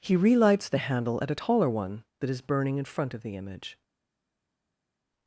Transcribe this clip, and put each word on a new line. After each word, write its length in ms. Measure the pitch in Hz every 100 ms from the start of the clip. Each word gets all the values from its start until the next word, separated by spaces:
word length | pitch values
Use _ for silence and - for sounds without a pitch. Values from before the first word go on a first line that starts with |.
He 140 | -
relights 520 | 180 208 247 214 202 -
the 120 | 139
handle 400 | - 127 120 117
at 120 | 135
a 40 |
taller 380 | 151 - 233 147
one 340 | 110 95 110 _ _
that 100 | 131
is 120 | 127
burning 360 | - 139 139 139
in 60 |
front 300 | 139 - 135
of 80 | 117
the 140 | 113 98
image. 420 | 98 92 - - _ _ _ _ _ _ _ _ _ _ _ _ _ _